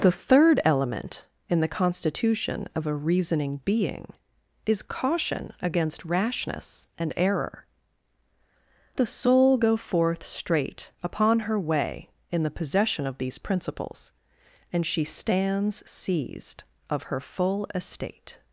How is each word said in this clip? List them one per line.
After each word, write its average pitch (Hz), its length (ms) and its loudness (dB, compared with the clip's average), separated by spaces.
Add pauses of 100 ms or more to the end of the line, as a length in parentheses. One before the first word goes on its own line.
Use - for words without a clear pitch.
The 180 180 4
third 294 460 6
element 135 600 0 (200)
in 170 120 2
the 160 80 2
constitution - 1040 -2
of 156 140 -4
a 151 60 -2
reasoning 151 720 0
being 208 480 -2 (520)
is 214 160 2
caution - 800 -4
against 165 420 -2
rashness - 840 -4 (100)
and 160 180 -2
error. 185 520 -2 (1300)
The 247 80 4
soul 254 540 4
go 226 180 4
forth 165 480 0
straight - 680 -2 (120)
upon 220 380 2
her 214 180 -2
way 147 500 -2 (220)
in 170 100 0
the 156 80 2
possession 165 560 0
of 131 140 -4
these 127 180 -4
principles, - 760 -4 (600)
and 170 140 0
she - 160 0
stands 196 840 0
seized - 760 -4 (260)
of 143 140 -2 (100)
her 135 60 -2
full 190 560 -2
estate. - 640 -8 (140)